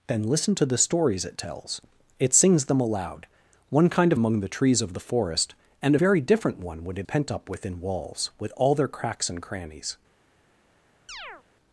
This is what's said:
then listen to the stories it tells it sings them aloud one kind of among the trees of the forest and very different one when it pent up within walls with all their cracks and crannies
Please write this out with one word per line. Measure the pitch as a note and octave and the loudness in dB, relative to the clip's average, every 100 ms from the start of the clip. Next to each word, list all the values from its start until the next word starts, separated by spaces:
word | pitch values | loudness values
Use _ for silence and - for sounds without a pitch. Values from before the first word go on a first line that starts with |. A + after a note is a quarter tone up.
| - | -4
then | A#2 | -4
listen | G#2+ D#3 - | 0 0 0
to | G3 | 0
the | C#3 A#2+ | 2 2
stories | - E3+ D3+ F#2 | 0 2 0 0
it | - - | -6 -10
tells | E2+ D2 - - _ _ _ _ | -12 -12 -12 -14 _ _ _ _
it | C3 | 2
sings | - F#3 E3 | 6 6 6
them | C3+ C3+ | 4 0
aloud | A#2+ G#2 E2+ D#2 - _ _ _ _ | 2 -2 -4 -10 -20 _ _ _ _
one | C3+ E3+ | 4 4
kind | - F3 | 6 4
of | |
among | A#2 A2+ A2 | 4 2 0
the | G2 | -2
trees | - C3+ A2+ | 0 2 2
of | G#2 | 0
the | F2+ | -8
forest | - A#2+ F#2 D#2+ - - _ _ | -4 -2 -2 -2 -4 -10 _ _
and | C#3 C#3+ | 2 4
very | F#3 F#3+ | 4 2
different | C3 A3 C#3 G#2 | 4 2 2 -4
one | F2 D#2+ | -10 -8
when | E2+ F#2 | -8 -8
it | |
pent | F#2 D3+ - | -4 -4 -2
up | G2 - | -6 -6
within | F#2+ G2 F2 | -8 -8 -6
walls | F#2 F2+ C#2+ - - _ | -6 -6 -8 -10 -10 _
with | G#2 - | -12 0
all | C3 D3 | 2 2
their | C3+ | 0
cracks | - A#2 G#2+ - | -4 -8 -6 -6
and | F2 | -8
crannies | - G2 E2 D2+ - - _ _ _ _ _ _ _ _ _ _ - C6+ D#5 E4+ _ _ _ | -10 -10 -10 -12 -12 -14 _ _ _ _ _ _ _ _ _ _ -20 -16 -16 -18 _ _ _